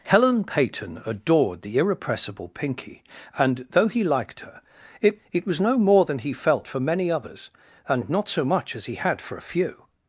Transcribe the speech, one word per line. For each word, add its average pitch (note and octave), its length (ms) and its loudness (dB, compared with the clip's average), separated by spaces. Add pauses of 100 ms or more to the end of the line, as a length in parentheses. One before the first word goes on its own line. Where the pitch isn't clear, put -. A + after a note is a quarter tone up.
Helen A#3 380 4
Peyton G2 640 -2
adored A2 560 2
the G#2 160 -4
irrepressible C3 720 -4
Pinky, - 540 -8 (340)
and C3 340 0
though G#3 160 4
he A3+ 160 -2
liked C#3 380 -2
her, - 200 -18 (380)
it - 200 2 (120)
it F3 140 -2
was E3 160 -2
no A#3+ 160 2
more G3 280 6
than C#3 160 -2
he B2+ 140 -4
felt C#3+ 340 0
for C3+ 120 -4
many E3+ 320 0
others - 380 -8 (380)
and B2 200 0
not F#3+ 220 0
so C#3+ 160 0
much E3 300 -2
as A2 100 -10
he A#2 100 -8
had E3+ 240 -2
for - 160 -12
a - 120 -16
few. - 380 -4 (240)